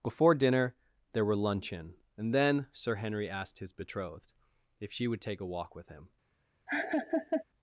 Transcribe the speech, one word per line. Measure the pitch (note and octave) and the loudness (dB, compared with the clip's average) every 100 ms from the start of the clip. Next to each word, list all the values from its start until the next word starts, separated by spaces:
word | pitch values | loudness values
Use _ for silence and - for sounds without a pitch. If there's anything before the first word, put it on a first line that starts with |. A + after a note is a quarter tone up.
Before | - - D#3+ | -6 6 6
dinner, | D3+ C3 C3 B2 - _ _ _ | 8 6 6 2 -2 _ _ _
there | A#2 | 0
were | G#2+ | 2
luncheon; | G#2 G#2 G2+ - F2+ D#2+ F2 _ - | 4 2 0 -4 -10 -12 -16 _ -6
and | A2 | 0
then | C3+ C#3+ C#3+ C3+ | 4 4 2 -2
Sir | - - | -6 -4
Henry | G#2 G#2+ G#2+ G#2 | -2 -2 -4 -4
asked | G2 F#2+ - | -6 -8 -10
his | F#2+ | -12
betrothed | - F#2+ G2+ F#2 D#2+ - _ _ _ _ _ | -10 -8 -6 -8 -10 -20 _ _ _ _ _
if | G#2 | -12
she | - A#2+ | -4 -2
would | A2+ | -2
take | - G2 | -4 -6
a | |
walk | F#2 F2 E2 | -6 -6 -8
with | - - | -12 -16
him. | D#2 F2 _ _ _ _ _ - G5 - D#4 - E4 - D#4+ - _ | -18 -20 _ _ _ _ _ -6 -4 -2 -4 -2 -4 -2 -4 -4 _